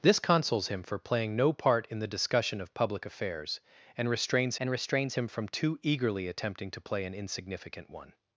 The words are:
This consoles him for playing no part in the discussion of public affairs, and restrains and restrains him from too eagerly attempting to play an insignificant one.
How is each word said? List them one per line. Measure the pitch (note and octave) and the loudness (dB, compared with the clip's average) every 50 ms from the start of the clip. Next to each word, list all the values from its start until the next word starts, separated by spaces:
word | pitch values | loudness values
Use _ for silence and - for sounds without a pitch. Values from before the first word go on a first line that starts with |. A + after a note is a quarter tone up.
This | - E3 G#3 - | 8 6 6 6
consoles | - - F3 E3 D#3 - A#2+ G#2+ F#2 | 6 4 4 4 6 2 0 0 0
him | - G#2 F#2 | -2 -4 -4
for | F2 - G#2 | -4 -4 -6
playing | F#2+ _ - A#2+ A#2 A2+ G#2+ G#2+ | -6 _ 0 0 2 2 0 2
no | A2+ C3 D3+ D3+ | 4 4 4 2
part | - - C#3 A#2+ A#2 A2+ - | 4 4 4 4 4 2 -4
in | A2+ G#2+ | -4 -4
the | A2 | -4
discussion | G#2 G#2+ - - - - A#2+ A2 - - G2+ | -4 -2 -2 0 4 4 2 2 2 -4 -4
of | F#2 - _ | -6 -8 _
public | - A#2+ G2+ G#2 G2 - | 0 0 0 0 -6 -6
affairs, | G#2 - - A2 F#2+ E2+ D#2 D2+ - - - _ _ - - - - - | -10 -8 -6 -4 -4 -4 -4 -6 -6 -8 -10 _ _ -20 -20 -20 -14 -6
and | - A#2 A#2+ | -2 0 0
restrains | A#2 G#2+ - - - B2+ B2+ B2 A#2 | 0 0 0 2 2 2 2 2 -2
and | - B2+ B2+ | -2 -2 -2
restrains | B2+ B2 - - - C3+ C3+ C3 - | -2 -2 -2 0 0 0 0 0 0
him | C3 A#2+ A2+ | -2 -2 -2
from | - - A2 G2+ | -4 -4 -4 -4
too | - - D#3 D#3 D#3+ - | -2 0 0 0 0 0
eagerly | - D3 D3+ C3 B2 A2+ G2+ G2 F#2 | 0 0 2 2 2 0 0 0 -2
attempting | F2+ F2+ - - G#2+ G2 - G2+ G2 | -4 -4 -4 -4 -4 -4 -6 -8 -8
to | - A2 | -8 -12
play | - - G#2+ G2+ F#2+ | -6 -4 -2 -2 -2
an | F#2 F#2+ | -4 -6
insignificant | G2+ G2+ F#2+ - - F#2 F#2+ F#2+ F2 - F2+ - - E2+ - | -8 -6 -6 -6 -8 -6 -6 -8 -8 -8 -12 -14 -14 -14 -12
one. | D2+ D#2+ C2+ - _ _ _ _ _ | -14 -14 -14 -16 _ _ _ _ _